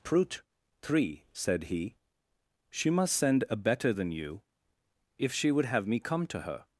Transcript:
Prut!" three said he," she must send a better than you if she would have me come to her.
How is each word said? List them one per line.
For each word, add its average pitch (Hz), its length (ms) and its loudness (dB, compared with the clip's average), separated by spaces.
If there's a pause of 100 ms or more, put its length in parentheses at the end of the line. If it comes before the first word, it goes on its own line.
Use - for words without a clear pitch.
Prut!" - 380 0 (400)
three 117 520 -2
said 87 320 0
he," 87 300 -4 (760)
she - 200 -2
must 180 260 2
send 135 340 4
a 113 80 0
better 113 360 2
than 95 200 -2
you 80 300 -8 (760)
if 135 140 -2
she 151 200 0
would 143 140 2
have 110 220 0
me 113 120 0
come 165 280 -2
to 87 140 -6
her. 73 240 -8 (140)